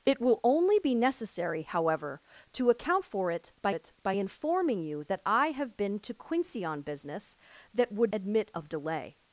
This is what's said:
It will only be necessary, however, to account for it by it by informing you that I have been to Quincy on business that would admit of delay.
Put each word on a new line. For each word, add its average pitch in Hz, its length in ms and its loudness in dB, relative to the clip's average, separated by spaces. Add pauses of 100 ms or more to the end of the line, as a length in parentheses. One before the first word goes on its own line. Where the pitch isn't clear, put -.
It 269 160 4
will 233 240 4
only 339 360 4
be 277 160 2
necessary, 185 680 0
however, 156 600 -2 (320)
to 247 180 4
account 349 340 0
for 185 240 -2
it 170 220 -4 (100)
by 196 120 2
it 175 220 -4 (100)
by 190 120 0
informing 262 680 0
you 151 220 -6
that 185 200 -4
I 247 240 4
have 269 300 -6
been 202 220 -2
to - 140 -10
Quincy 320 500 -4
on 151 180 -4
business 147 540 -8 (380)
that 240 180 2
would 214 220 2
admit 208 420 0
of 156 160 -8
delay. 151 500 -6 (140)